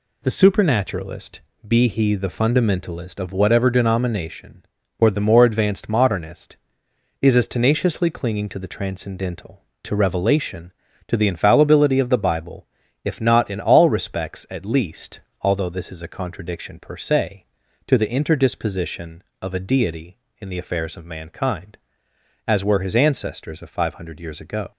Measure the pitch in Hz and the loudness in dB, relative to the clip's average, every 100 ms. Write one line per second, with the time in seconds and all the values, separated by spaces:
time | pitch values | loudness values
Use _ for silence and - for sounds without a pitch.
0 | _ _ 131 - 196 202 180 113 - 98 | _ _ -4 4 4 6 2 2 -2 -6
1 | 95 98 - - _ _ 104 117 120 107 | -8 -10 -12 -18 _ _ 0 2 2 2
2 | 107 104 95 - 113 123 113 92 90 85 | 0 0 -4 0 2 2 2 0 -4 -10
3 | 85 - 90 95 104 117 123 120 117 117 | -10 -8 -6 0 4 4 4 2 2 2
4 | 123 107 80 - 87 87 _ _ _ _ | 0 -2 -6 -10 -20 -20 _ _ _ _
5 | 110 101 104 117 123 107 104 101 - 110 | 2 2 4 6 6 4 -2 -2 -2 2
6 | 127 92 80 80 - - _ _ _ _ | 2 0 -6 -16 -20 -20 _ _ _ _
7 | _ _ 139 123 117 120 123 151 180 - | _ _ 4 4 2 0 2 2 -2 0
8 | 170 - 120 104 104 98 92 - 98 95 | -4 -2 -4 -2 -4 -8 -10 -6 -6 -4
9 | 101 95 95 87 - - _ _ - 104 | -8 -6 -6 -6 -12 -20 _ _ -4 0
10 | 98 90 98 151 - 85 87 _ _ _ | 2 2 2 0 -2 -12 -16 _ _ _
11 | - 110 104 85 104 123 151 151 143 131 | -4 0 2 4 4 6 6 4 4 2
12 | 123 123 98 82 82 85 _ _ _ _ | 0 0 0 -2 -6 -16 _ _ _ _
13 | 98 - 113 117 - 98 90 135 170 107 | -8 -2 2 2 2 -2 6 6 6 2
14 | - 95 78 - - 90 98 131 87 - | -2 -4 -6 -8 -12 -10 -2 0 0 -8
15 | - - _ _ 98 98 90 90 - 85 | -16 -16 _ _ 0 2 0 -4 -8 -12
16 | 82 - 90 87 87 85 - 85 - 87 | -12 -8 -8 -6 -8 -8 -10 -14 -14 -12
17 | - 151 87 - _ _ _ _ - 120 | 0 0 0 -10 _ _ _ _ 0 2
18 | 104 127 151 147 127 - 110 92 85 - | 2 0 0 2 2 0 -4 -4 -4 -6
19 | 85 82 _ _ 95 92 95 131 95 82 | -12 -16 _ _ -6 -6 0 0 0 -4
20 | 87 _ _ _ 98 90 - 87 80 - | -14 _ _ _ -8 -8 -4 -4 -4 -10
21 | 85 80 80 - 135 95 101 - _ _ | -12 -12 -12 -6 -4 -4 -10 -20 _ _
22 | _ _ _ _ - 104 101 98 95 107 | _ _ _ _ -2 0 2 0 2 2
23 | 147 135 82 - - 78 82 - 82 - | 2 0 -8 -10 -14 -14 -10 -4 -4 -4
24 | 82 80 82 78 87 110 98 | -14 -10 -10 -12 -8 -8 -6